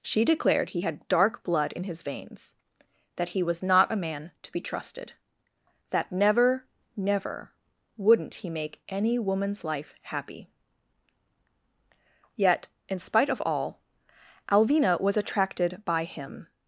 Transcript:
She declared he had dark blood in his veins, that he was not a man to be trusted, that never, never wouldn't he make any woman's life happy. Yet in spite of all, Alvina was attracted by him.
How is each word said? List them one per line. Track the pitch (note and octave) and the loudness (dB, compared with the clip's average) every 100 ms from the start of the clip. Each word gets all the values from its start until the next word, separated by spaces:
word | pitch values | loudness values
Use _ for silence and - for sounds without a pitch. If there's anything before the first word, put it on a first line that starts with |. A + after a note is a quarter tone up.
She | - G3+ | 0 2
declared | A3+ D#4+ - D#3+ E3 | 4 4 4 2 0
he | E3+ | -2
had | F#3 D3 _ | -4 -6 _
dark | E3+ G#3 A3 | 4 4 2
blood | - E3 D3 | -2 0 0
in | - | -4
his | F#3+ D#3+ | -6 -6
veins, | C#3+ B2 - - - - _ _ _ _ _ | -6 -8 -10 -14 -16 -18 _ _ _ _ _
that | - F3 | -6 -2
he | G3 | 0
was | E3+ E3+ | 0 -2
not | F#3 F#3 F#3+ | 4 4 4
a | G#3+ | 0
man | E3 D3 D#3 _ | -4 -6 -10 _
to | - | -8
be | - | -8
trusted, | - E3 - - - - _ _ _ _ _ _ _ | -6 -6 -6 -8 -12 -16 _ _ _ _ _ _ _
that | F3+ - | -2 -2
never, | F#3 G3+ G#3+ B3 C4 _ _ _ | 2 4 4 2 2 _ _ _
never | - G3 G3+ - - - _ _ _ _ - | -4 0 0 -2 -10 -14 _ _ _ _ 0
wouldn't | G3 A3 D3+ | 4 4 2
he | - F3 | -6 -6
make | D#3+ D3+ - - | -4 -6 -10 -8
any | G3 A3 A#3+ | -2 0 0
woman's | G3 F#3+ G3 G3+ | 0 -2 -2 -4
life | D#3 D3+ - - | -4 -4 -6 -18
happy. | - D3 - - - _ _ _ _ _ _ _ _ _ _ _ _ _ _ _ _ _ _ - | -6 -6 -6 -16 -18 _ _ _ _ _ _ _ _ _ _ _ _ _ _ _ _ _ _ 0
Yet | F#3+ - - _ _ | 2 2 -4 _ _
in | F#3 | -6
spite | - A3 C#4 | 0 2 2
of | B3+ | 0
all, | - C#3+ C#3 - _ _ _ _ - _ - | -2 -2 -4 -8 _ _ _ _ -20 _ 2
Alvina | G3+ A3 D#4 A3 F3 | 4 6 4 4 2
was | G3 G3+ | 2 0
attracted | G3+ G#3+ F#3+ - F3 F#3 | 0 0 -2 0 -2 -2
by | - E3 | -4 -2
him. | E3 - C#3 - E3+ _ | -4 -8 -10 -12 -16 _